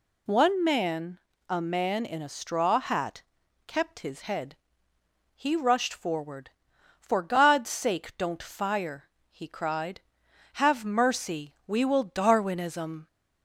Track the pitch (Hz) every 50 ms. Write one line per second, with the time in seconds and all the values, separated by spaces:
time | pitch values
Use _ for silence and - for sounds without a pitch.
0 | _ _ _ _ _ - 202 226 294 359 403 381 339 320 294 247 190 170 160 160
1 | 165 175 180 _ _ _ _ _ _ - 185 175 170 165 175 180 180 185 196 220
2 | 233 - 160 160 151 143 - - - - 175 165 165 180 208 262 - - 240 160
3 | 135 113 _ - _ _ _ _ _ _ _ _ _ - - 311 330 330 _ -
4 | - 147 135 - - - 208 170 131 139 143 _ _ _ _ _ _ _ _ _
5 | _ _ _ _ _ _ _ _ - 277 311 330 277 247 247 247 - - - -
6 | - 175 160 156 147 151 139 135 135 - _ _ _ _ _ _ _ _ _ _
7 | _ - 233 190 170 170 247 262 285 294 294 285 226 - - - - 240 190 156
8 | - - - - 190 170 170 165 - - - - 202 196 214 208 185 156 143 143
9 | _ _ _ _ _ _ _ - 165 147 - - 170 156 156 156 160 175 190 -
10 | _ _ _ _ _ _ _ _ - _ _ - 269 294 294 240 220 208 208 220
11 | 247 254 240 - - - 170 151 147 147 _ _ _ - 202 233 262 262 277 277
12 | 247 180 _ 190 190 226 226 220 202 196 185 175 175 170 - 175 160 160 160 156
13 | 156 _ _ _ _ _ _ _